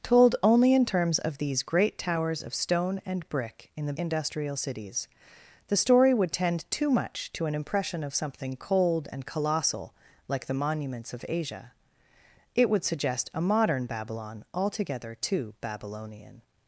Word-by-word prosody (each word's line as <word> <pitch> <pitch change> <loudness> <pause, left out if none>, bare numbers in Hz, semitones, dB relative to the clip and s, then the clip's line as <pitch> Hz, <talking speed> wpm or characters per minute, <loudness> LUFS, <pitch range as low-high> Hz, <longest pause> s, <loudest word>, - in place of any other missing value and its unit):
Told 245 0 +8
only 240 +5 +7
in 260 -1 +6
terms 175 -6 +2
of 155 -2 -4
these 140 -2 0
great 185 +7 +2
towers 160 -2 -1
of 120 +1 -7
stone 180 +2 0
and 185 -3 -5
brick 125 -6 -5
in 150 - -5
the 145 - -3
industrial 155 -3 -3
cities, 110 -8 -4 0.6
the 205 - +1
story 255 +5 +7
would 190 -9 +1
tend 170 -2 -1
too 295 0 +1
much 250 -4 -1
to 165 - -3
an 150 -1 -2
impression 170 +2 -2
of 140 -1 -6
something 135 -3 -3
cold 170 -1 +1
and 135 -1 -8
colossal 155 +1 -1 0.3
like 135 -1 -4
the 135 - -2
monuments 140 -4 -3
of 120 - -9
Asia. 165 -3 -5 0.8
It 245 -2 +5
would 205 -4 +2
suggest 130 -6 -1
a 160 - -3
modern 205 - +2
Babylon 110 -1 -8
altogether 180 - -3
too 125 - -2
Babylonian. 105 -1 -10
155 Hz, 160 wpm, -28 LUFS, 130-185 Hz, 0.8 s, Told